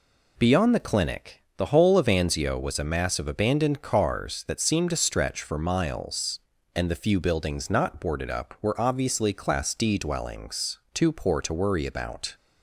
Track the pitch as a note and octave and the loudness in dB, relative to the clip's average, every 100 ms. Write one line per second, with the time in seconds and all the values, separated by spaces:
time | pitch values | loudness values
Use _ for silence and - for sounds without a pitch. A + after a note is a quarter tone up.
0 | _ _ _ - A#2 C#3+ A#3+ A#3 - G#2+ | _ _ _ 2 4 6 6 2 2 2
1 | D2 - - - _ - F#2+ D3 F3+ F#3+ | 2 -2 -12 -20 _ -6 2 6 6 6
2 | B2 F#2 F2+ E2 C#2 C2 C#2 - D2 E2 | 4 4 2 0 -2 -2 -4 -4 -2 -2
3 | F2+ - D2 D2 G#2+ D3 D3+ C#3+ - G#2+ | -2 -2 -4 0 0 2 0 -2 0 2
4 | D#2+ A1 G1+ - - D#2 - D#3 F3 E3+ | 2 -2 -6 -10 -8 -4 0 2 0 0
5 | - F#2 C2+ - - D2+ E2 F#2 D#2+ A#1+ | 0 0 0 -4 -6 -4 0 0 -2 -4
6 | G1+ - - - _ _ _ - F2 E2+ | -6 -6 -6 -6 _ _ _ -4 -2 -2
7 | A2 G2 F2 D#2+ D#2 D2 - A2 E3+ - | 0 2 2 0 -2 -6 -2 0 -2 -4
8 | F2 C#2+ B1+ A#1+ - - G#2+ G#2 A#2+ B2+ | -6 -4 -4 -6 -8 -6 -4 0 0 0
9 | C3 - A2 G2+ - C#3 - - A2+ G2+ | -2 0 0 0 -2 -2 -2 0 2 2
10 | D2+ C2+ A#1 A1 G#1+ - - - _ - | 0 -4 -6 -10 -10 -6 -6 -8 _ 0
11 | E3 - F#2+ D2+ - E2 G2+ F2+ C2+ B1 | 0 2 -2 0 -2 -2 0 0 -2 -6
12 | A#1 - - - _ _ | -10 -10 -12 -14 _ _